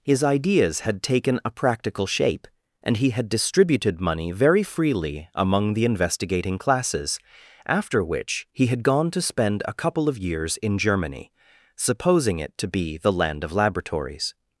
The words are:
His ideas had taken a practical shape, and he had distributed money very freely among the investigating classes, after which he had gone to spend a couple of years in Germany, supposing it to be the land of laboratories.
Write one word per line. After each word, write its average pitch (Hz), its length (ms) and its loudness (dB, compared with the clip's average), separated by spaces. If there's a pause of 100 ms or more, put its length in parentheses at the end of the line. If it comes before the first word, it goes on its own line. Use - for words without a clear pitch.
His 139 200 2
ideas 143 580 2
had 98 220 -2
taken 127 420 0
a 113 60 -2
practical 113 560 -2
shape, - 400 -2 (360)
and 117 140 0
he 127 140 2
had 113 180 -4
distributed 117 720 2
money 82 300 -2
very 147 320 2
freely 85 720 -2
among 98 380 2
the 110 120 2
investigating 92 720 0
classes, 123 640 -2 (460)
after 143 380 0
which 78 480 -4
he 131 160 2
had 120 160 -2
gone 147 280 2
to 180 100 -2
spend 104 440 0
a - 80 -6
couple 160 360 0
of 135 80 -4
years 82 400 -2
in 104 200 0
Germany, 92 540 -2 (440)
supposing 127 640 2
it - 180 -8
to 104 100 -4
be 85 300 -2
the 104 140 2
land 80 320 0
of 78 100 -6
laboratories. 85 800 -2 (260)